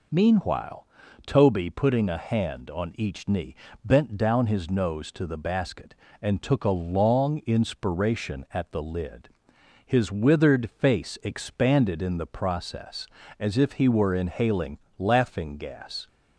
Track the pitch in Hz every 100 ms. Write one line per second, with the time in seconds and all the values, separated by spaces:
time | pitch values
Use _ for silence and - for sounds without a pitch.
0 | _ 156 220 220 - 65 - - _ _
1 | - - - 139 143 95 87 - 139 120
2 | 101 80 - 117 85 65 64 76 85 -
3 | 104 - - 101 67 - - - 107 135
4 | 139 101 110 120 117 104 80 95 92 78
5 | 76 - 90 82 87 92 90 - - -
6 | - - 104 98 - 135 107 92 85 95
7 | 107 123 139 151 - 113 113 - 101 85
8 | 107 117 - 67 67 90 87 82 78 85
9 | 73 60 - _ _ _ _ _ _ 127
10 | 104 101 120 156 156 131 113 _ 139 104
11 | - - 107 - - - 127 143 107 82
12 | 92 87 80 - 95 87 - - - -
13 | - - - - 104 101 139 - 131 110
14 | 98 92 90 - 117 98 69 76 _ -
15 | 95 123 123 - 78 73 73 - - -
16 | - _ _